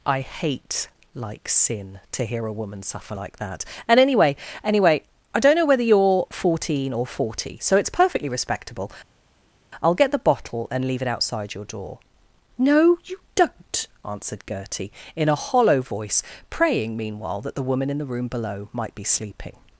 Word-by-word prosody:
I 135 -2 +1
hate 140 0 -4 0.3
like - - -10
sin 100 -4 +2
to 125 - -2
hear 115 -1 -5
a 110 - -6
woman 105 -2 -9
suffer 95 - -8
like - - -10
that, - - -7 0.2
and, 235 +2 +8
anyway 240 - +5 0.3
anyway, 195 -8 +4 0.3
I 210 - +2
don't 280 +4 +7
know 335 -1 +3
whether 270 -4 +5
you're 195 -5 +5
fourteen 155 -6 -1
or 120 +2 -2
forty, 110 -3 -5
so 195 - +4
it's 200 - +2
perfectly 355 - +2
respectable. 125 -1 -5 0.9
I'll 165 - +5
get 275 +8 +4
the 285 - +1
bottle 115 - 0
and 130 +1 -2
leave 130 0 -2
it - - -2
outside 105 -3 -2
your 105 +2 -11
door." 100 -1 -11 0.6
"No 300 +7 +6
you 370 0 -10 0.2
don't!" 330 - +1 0.2
answered 105 0 -8
Gertie 95 -1 -7 0.2
in 155 -1 +1
a 150 - +4
hollow 240 - +3
voice, 105 -6 -1 0.3
praying 240 - 0
meanwhile 105 -2 -6
that - - -7
the 135 -1 -5
woman 135 +1 0
in 140 - -3
the 150 - -5
room 125 -2 -5
below 110 -5 -6
might 115 -3 -6
be 100 - -11
sleeping. 105 -1 -2
130 Hz, 175 wpm, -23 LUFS, -, 0.9 s, and